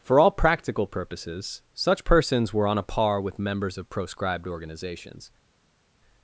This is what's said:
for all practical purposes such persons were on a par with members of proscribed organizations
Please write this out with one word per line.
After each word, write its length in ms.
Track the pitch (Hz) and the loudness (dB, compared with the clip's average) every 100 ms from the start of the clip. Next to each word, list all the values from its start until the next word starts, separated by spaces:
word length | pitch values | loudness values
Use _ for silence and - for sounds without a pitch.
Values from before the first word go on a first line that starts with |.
for 180 | - 131 | 4 6
all 120 | 185 | 6
practical 560 | - 160 - - 110 101 | 4 2 2 -4 -4 -4
purposes 720 | - 87 87 - 85 - - _ | -4 -8 -10 -10 -10 -10 -14 _
such 280 | - - 196 | -4 0 0
persons 500 | - 170 - 123 110 | 6 6 6 0 0
were 120 | 107 | 2
on 140 | 101 104 | 2 0
a 40 | |
par 380 | 98 - 110 101 | -2 0 2 2
with 160 | 98 - | -2 -4
members 400 | 101 101 98 92 | -4 -2 -4 -6
of 120 | 87 | -8
proscribed 580 | - 90 - 95 87 90 | -8 -8 -6 -4 -4 -6
organizations 840 | 85 80 80 90 87 - - - _ _ _ _ _ _ _ _ _ | -10 -10 -10 -10 -12 -14 -18 -20 _ _ _ _ _ _ _ _ _